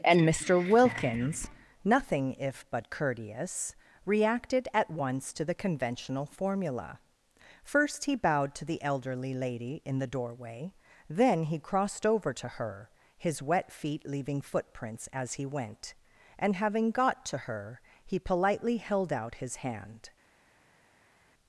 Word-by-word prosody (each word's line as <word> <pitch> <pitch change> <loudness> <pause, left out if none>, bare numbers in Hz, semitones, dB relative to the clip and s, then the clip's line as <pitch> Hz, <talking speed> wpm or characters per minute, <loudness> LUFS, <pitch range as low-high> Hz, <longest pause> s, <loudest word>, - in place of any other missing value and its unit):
And 170 -1 +9
Mister 160 +3 +5
Wilkins, 170 - +5 0.4
nothing 200 - +3
if 135 0 -5
but 120 -3 -4
courteous, 125 - -3 0.3
reacted 225 +5 +3
at 215 0 +4
once 140 -3 -3
to 160 - -3
the 175 - 0
conventional 135 - -3
formula. 185 -7 -3 0.6
First 290 0 +2
he 285 -1 +2
bowed 145 - +2
to 160 - -8
the 165 +1 -4
elderly 130 -2 -3
lady 125 +2 -5
in 135 -1 -2
the 135 - -2
doorway, 120 +5 -7 0.3
then 175 +1 +5
he 160 +1 -2
crossed 200 +6 -1
over 215 -10 +3
to 125 -1 -7
her, 110 -3 -8 0.3
his 165 -6 -2
wet 170 +6 +1
feet 150 -1 -6
leaving 140 0 -3
footprints 120 -4 -6
as 130 -3 -4
he 140 -1 -5
went, 130 -6 -7 0.4
and 195 +2 +3
having 225 +3 +2
got 255 +1 +2
to 145 - -2
her 110 -2 -8 0.2
he 185 -3 -2
politely 200 +5 +2
held 195 -5 -1
out 115 -4 -4
his 125 -2 -6
hand. 110 -4 -9
145 Hz, 135 wpm, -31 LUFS, 130-195 Hz, 0.6 s, And